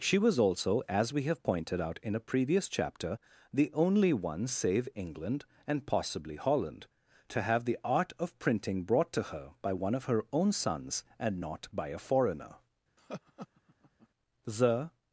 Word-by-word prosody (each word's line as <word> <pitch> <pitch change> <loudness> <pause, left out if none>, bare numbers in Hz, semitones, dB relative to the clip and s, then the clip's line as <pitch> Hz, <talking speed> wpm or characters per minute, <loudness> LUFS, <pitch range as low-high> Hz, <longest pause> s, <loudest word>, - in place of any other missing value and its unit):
She 190 - +5
was 225 +1 +5
also, 95 -3 +3
as 110 +8 +1
we 145 -1 +1
have 165 +3 -1
pointed 90 +1 -1
out 80 -1 -4
in 110 -2 -3
a 115 0 -4
previous 140 - +2
chapter, - - -3 0.3
the 145 +4 +4
only 180 +4 +5
one, 90 +3 -2
save 125 -1 +1
England, 105 - -5 0.2
and 150 -3 -1
possibly 75 0 -2
Holland, - - 0 0.4
to - - -2
have 115 +1 +2
the 120 -2 0
art 180 0 +2
of 175 +1 -5
printing 100 -4 0
brought 85 - +2
to - - +1
her - - -10
by 100 - -1
one 95 +4 -1
of 130 0 -2
her 115 -4 +2
own 185 +8 +4
sons 70 - -1 0.2
and 95 -6 -2
not 80 -2 -8
by - - -4
a - - -7
foreigner. 130 - +1 1.9
The 120 +6 +2
120 Hz, 165 wpm, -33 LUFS, 95-150 Hz, 1.9 s, She